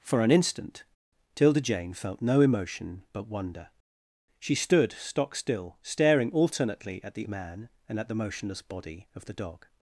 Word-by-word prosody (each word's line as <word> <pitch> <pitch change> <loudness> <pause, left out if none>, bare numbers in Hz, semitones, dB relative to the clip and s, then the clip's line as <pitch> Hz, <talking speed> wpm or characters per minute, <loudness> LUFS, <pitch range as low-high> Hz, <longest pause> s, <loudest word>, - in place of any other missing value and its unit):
For 130 -4 +1
an 115 - +4
instant 170 +2 +2 0.5
'Tilda 150 +1 +6
Jane 100 -9 -3
felt 95 +3 -9
no 125 +4 +5
emotion 95 -7 0
but 100 0 -9
wonder. 90 -5 -9 0.7
She - - -1
stood - - +4
stock - - -4
still, 90 -1 -4
staring 150 -6 +4
alternately 130 - -1
at 100 - -12
the 110 - -8
man 100 +2 -10 0.2
and 110 - -5
at 110 - -6
the 110 - -5
motionless 100 -2 -6
body 90 -1 -13
of - - -15
the - - -11
dog. - - -11
105 Hz, 165 wpm, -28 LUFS, 95-125 Hz, 0.7 s, Tilda